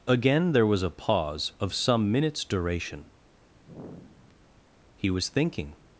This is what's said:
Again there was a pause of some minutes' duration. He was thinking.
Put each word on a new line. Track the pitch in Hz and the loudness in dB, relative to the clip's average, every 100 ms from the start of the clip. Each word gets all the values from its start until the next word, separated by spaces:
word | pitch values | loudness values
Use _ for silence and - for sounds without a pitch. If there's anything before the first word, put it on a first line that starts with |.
| - | 2
Again | 123 127 147 180 | 2 4 2 4
there | 135 | 4
was | 110 101 | 4 4
a | 90 | 0
pause | - - 101 76 76 - - | -4 0 0 0 -6 -8 -6
of | 98 | -6
some | - - 117 104 | -2 0 2 2
minutes' | 123 156 147 | 2 0 -4
duration. | - 98 85 87 - 73 76 _ _ _ _ _ - - - - - - - _ _ _ _ _ _ _ | -4 -2 0 -2 -6 -14 -18 _ _ _ _ _ -20 -16 -16 -16 -20 -20 -20 _ _ _ _ _ _ _
He | 98 | -4
was | 92 - | -2 -2
thinking. | 135 165 - 73 - - | -2 -2 -4 -12 -14 -20